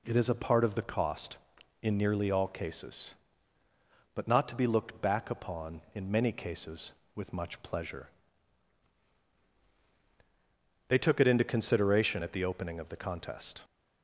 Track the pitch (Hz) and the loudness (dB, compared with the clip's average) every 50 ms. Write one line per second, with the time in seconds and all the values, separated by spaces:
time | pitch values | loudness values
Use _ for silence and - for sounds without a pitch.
0 | _ - 113 120 113 123 117 - - - 120 117 117 110 104 113 - - - 101 | _ 2 2 2 4 2 0 -2 2 4 4 4 4 2 0 -2 -6 -4 -2 -2
1 | 85 76 76 - - - - - _ _ _ - - _ _ _ - 110 104 101 | 0 0 -2 -6 -10 -12 -14 -16 _ _ _ -20 -20 _ _ _ -2 0 0 2
2 | 104 104 104 101 104 98 95 95 95 95 - - 95 80 82 - - - - - | 2 2 2 2 2 2 2 2 0 -2 -4 -6 -6 -6 -6 -8 -10 -8 -10 -10
3 | - - - _ _ _ _ _ _ _ _ _ _ _ _ _ _ _ _ _ | -10 -10 -14 _ _ _ _ _ _ _ _ _ _ _ _ _ _ _ _ _
4 | _ _ _ - - - 117 131 143 - 123 120 127 117 113 110 - - - - | _ _ _ -8 0 4 2 2 2 0 -2 0 0 2 2 2 0 0 -8 -2
5 | - 98 98 110 - - - - - - 87 82 80 80 85 82 - - _ 104 | 0 0 0 0 -2 -6 -8 -8 -6 -8 -8 -8 -8 -8 -10 -12 -14 -12 _ -8
6 | 95 95 101 110 123 120 95 - - 87 82 - - 82 80 82 - - - _ | -4 0 0 2 2 0 -2 -4 -8 -8 -6 -6 -8 -10 -10 -10 -12 -12 -14 _
7 | _ _ _ 107 98 - - 90 85 - - - - - - 85 82 - - 67 | _ _ _ -10 -10 -6 -6 -6 -6 -8 -10 -14 -8 -6 -6 -6 -6 -6 -10 -12
8 | - - _ _ _ _ _ _ _ _ _ _ _ _ _ _ _ _ _ _ | -14 -16 _ _ _ _ _ _ _ _ _ _ _ _ _ _ _ _ _ _
9 | _ _ _ _ _ _ _ _ _ _ _ _ _ _ _ _ _ _ _ _ | _ _ _ _ _ _ _ _ _ _ _ _ _ _ _ _ _ _ _ _
10 | _ _ _ _ _ _ _ _ _ _ _ _ _ _ _ _ _ _ 127 131 | _ _ _ _ _ _ _ _ _ _ _ _ _ _ _ _ _ _ 2 4
11 | - 165 143 - 135 127 123 117 117 - - 113 104 - 123 107 101 98 101 107 | 4 4 4 6 6 6 6 6 4 2 2 0 2 2 4 4 6 6 4 4
12 | 110 - - 92 80 87 - 92 90 92 92 - 92 85 85 85 78 - - - | 4 2 -2 -2 -6 -4 -2 -2 -2 -2 -2 -4 -6 -6 -6 -8 -8 -10 -12 -8
13 | - 95 90 85 - - - - - - - - - _ _ _ _ _ _ _ | -6 -6 -6 -6 -8 -10 -10 -10 -10 -12 -12 -14 -16 _ _ _ _ _ _ _